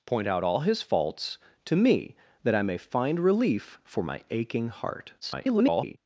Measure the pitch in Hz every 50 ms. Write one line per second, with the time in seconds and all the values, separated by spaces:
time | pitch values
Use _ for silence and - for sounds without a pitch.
0 | _ - 123 113 101 101 95 90 90 87 90 131 147 196 226 220 - - - 85
1 | 76 76 - - - - - - _ - _ _ _ - 160 180 226 262 196 101
2 | - - - _ _ _ _ _ - 123 110 104 101 98 90 87 - _ - 123
3 | 123 139 165 175 170 185 196 220 254 202 117 101 - - - - _ - - 113
4 | 90 76 69 - - _ - 113 117 - - 120 117 117 110 - - - - -
5 | - - - _ - - - - - 269 240 208 233 277 85 90 - - - -
6 | _